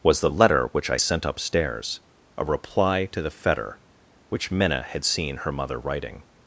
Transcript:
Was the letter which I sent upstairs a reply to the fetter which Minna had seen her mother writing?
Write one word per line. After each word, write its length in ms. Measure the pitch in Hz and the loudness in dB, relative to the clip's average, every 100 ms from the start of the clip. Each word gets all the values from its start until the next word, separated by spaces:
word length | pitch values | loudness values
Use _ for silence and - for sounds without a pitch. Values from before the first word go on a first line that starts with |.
Was 160 | 82 76 | 4 4
the 100 | 80 | 2
letter 420 | 73 113 71 60 | 6 6 6 2
which 180 | 73 - | -2 -2
I 80 | 64 | -2
sent 300 | - 85 78 | 0 0 -2
upstairs 760 | - - 85 76 55 - - _ _ _ - | -6 -2 0 0 -4 -8 -12 _ _ _ -8
a 80 | |
reply 640 | 73 73 - - 95 95 95 | -2 -2 0 2 2 2 -2
to 100 | - | -4
the 80 | 76 | -6
fetter 500 | - 90 69 50 - - _ _ _ _ | -2 0 0 -2 -12 -20 _ _ _ _
which 220 | - - | -6 -2
Minna 340 | 95 92 67 60 | 2 2 0 -4
had 140 | 78 | -6
seen 340 | - - 76 67 | -4 -2 -4 -4
her 140 | 78 | -6
mother 260 | 69 69 62 | -4 -4 -4
writing? 440 | 67 73 58 - - _ | -4 -4 -6 -14 -20 _